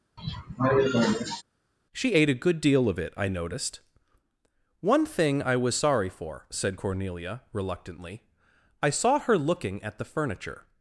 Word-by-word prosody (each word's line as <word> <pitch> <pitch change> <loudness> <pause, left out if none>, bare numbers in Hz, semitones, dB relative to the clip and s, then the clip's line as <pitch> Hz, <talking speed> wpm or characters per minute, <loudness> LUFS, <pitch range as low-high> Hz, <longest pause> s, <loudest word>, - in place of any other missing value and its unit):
"She 260 -7 0
ate 155 -2 +6
a 130 -3 0
good 175 -3 +2
deal 140 -6 +5
of 95 - -3
it, - - -5
I 100 -1 -2
noticed." 85 -2 -5 1.0
"One 280 - +4
thing 155 - +1
I 130 -3 +1
was 125 -2 +1
sorry 120 -6 +2
for," 95 - -12
said 95 -2 -3
Cornelia, 95 +3 -6
reluctantly. 95 -4 -8 0.6
"I 150 - +5
saw 235 - +3
her 265 -6 +3
looking 140 - -2
at 105 0 -9
the - - -6
furniture. - - -6
130 Hz, 140 wpm, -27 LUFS, 95-165 Hz, 1.0 s, ate